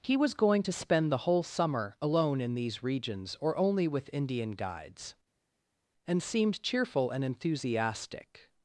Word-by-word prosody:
He 260 Hz, +1 st, +3 dB
was 290 Hz, -3 st, +3 dB
going 205 Hz, -2 st, +4 dB
to 190 Hz, -1 st, -2 dB
spend 160 Hz, -3 st, +2 dB
the 130 Hz, +6 st, 0 dB
whole 175 Hz, 0 st, +5 dB
summer 135 Hz, -, -1 dB
alone 150 Hz, -2 st, +2 dB
in 120 Hz, -1 st, -2 dB
these 120 Hz, -2 st, -4 dB
regions, 115 Hz, -8 st, -4 dB
or 155 Hz, +1 st, +1 dB
only 190 Hz, -1 st, +3 dB
with 140 Hz, -3 st, -2 dB
Indian 125 Hz, -6 st, -2 dB
guides; 95 Hz, -4 st, -9 dB, 0.9 s
and 175 Hz, 0 st, +2 dB
seemed 215 Hz, 0 st, 0 dB
cheerful 145 Hz, -, +1 dB
and 130 Hz, +1 st, -2 dB
enthusiastic. 125 Hz, -, -3 dB
140 Hz, 155 wpm, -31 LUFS, 120-175 Hz, 0.9 s, whole